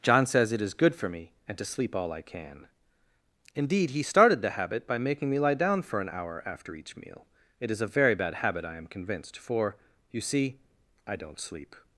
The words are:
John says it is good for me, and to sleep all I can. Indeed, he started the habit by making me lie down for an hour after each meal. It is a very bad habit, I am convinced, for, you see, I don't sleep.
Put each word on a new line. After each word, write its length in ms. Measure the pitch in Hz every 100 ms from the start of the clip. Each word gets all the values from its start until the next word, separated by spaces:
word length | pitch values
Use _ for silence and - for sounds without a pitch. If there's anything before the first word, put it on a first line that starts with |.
John 240 | - 123
says 260 | 131 131 110
it 100 | 113
is 120 | 104
good 220 | - 165
for 140 | 165 95
me, 240 | 87 82 _ -
and 100 | 101
to 80 |
sleep 300 | 107 - 120
all 160 | 98 87
I 100 | 80
can. 460 | - 90 76 71 - _ _ _ _ _ _ _ -
Indeed, 360 | - 143 196 165
he 100 | 139
started 420 | 139 190 233 147
the 100 | 101
habit 360 | - 90 117 -
by 100 | 117
making 320 | 131 143 139
me 100 | 139
lie 160 | 143
down 280 | 143 180 196
for 160 | - 107
an 80 | 95
hour 340 | 90 87 82
after 300 | - 87 -
each 200 | 80 -
meal. 300 | - - - _ _ _ _
It 120 | 120
is 100 | 107
a 60 | 107
very 280 | - 135
bad 200 | 98 90
habit, 280 | 78 113 85
I 140 | 82 82
am 100 | 80
convinced, 500 | 98 92 90 - -
for, 400 | - 117 104 - _ _ _
you 100 | 117
see, 380 | - 143 135 131 _ _ _ _ -
I 80 |
don't 240 | 98 78 78
sleep. 360 | - 82 71 - _